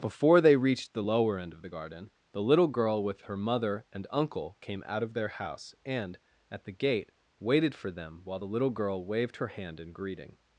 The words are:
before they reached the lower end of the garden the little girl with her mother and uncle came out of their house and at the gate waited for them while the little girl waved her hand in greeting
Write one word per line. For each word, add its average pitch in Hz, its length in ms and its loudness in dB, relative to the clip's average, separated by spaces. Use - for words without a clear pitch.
before 156 400 6
they 156 140 10
reached 131 400 0
the 110 80 0
lower 107 360 2
end 87 140 -8
of 82 100 -18
the 87 140 -12
garden 82 380 -12
the 101 120 -4
little 156 240 6
girl 113 360 0
with 101 180 -4
her 101 160 -8
mother 107 540 -2
and 98 200 -10
uncle 107 500 -4
came 101 240 -10
out 107 160 -4
of 113 140 -6
their 110 140 -2
house - 440 -10
and 110 320 -6
at 104 140 -12
the 107 60 -12
gate 113 400 -2
waited 139 340 2
for - 160 -8
them 82 340 -10
while 92 160 -8
the 98 100 -8
little 120 240 0
girl 101 340 -4
waved 113 320 -4
her 123 120 -6
hand 82 300 -10
in 85 140 -14
greeting 87 440 -10